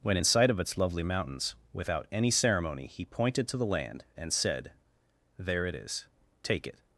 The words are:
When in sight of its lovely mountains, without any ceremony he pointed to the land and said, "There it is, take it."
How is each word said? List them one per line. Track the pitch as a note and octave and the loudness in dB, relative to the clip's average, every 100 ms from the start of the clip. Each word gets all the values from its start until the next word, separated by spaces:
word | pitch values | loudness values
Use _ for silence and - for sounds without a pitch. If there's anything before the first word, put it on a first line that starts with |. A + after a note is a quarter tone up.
When | G#2 | 4
in | F#2 | 4
sight | E2+ A#2 B2+ | 4 6 6
of | G2 | 4
its | E2+ - | -2 0
lovely | F#2 E2+ | 0 2
mountains, | E2+ F#2 C#2 C2+ - - _ | 0 -2 -4 -6 -8 -10 _
without | - F2 D#2+ - | -8 -4 -4 -2
any | G#2 A#2+ | 0 2
ceremony | - B2 F#2+ E2 C#2 C2+ | 4 4 2 0 -6 -10
he | - | -10
pointed | F2+ - A#2+ B2 A#2 | -8 0 0 0 -2
to | B2+ | -2
the | A2+ | 0
land | F2 B1 A#1+ - - | 0 -2 -10 -16 -10
and | E2 | -4
said, | - G2+ C2 C2 - _ _ _ _ _ - | 0 0 -2 -8 -20 _ _ _ _ _ -8
"There | F#2 F2 F2+ | -2 0 -2
it | |
is, | D2 G1+ - - _ _ _ | -4 -8 -10 -10 _ _ _
take | - F2 A#1 | -2 -2 -4
it." | - _ | -14 _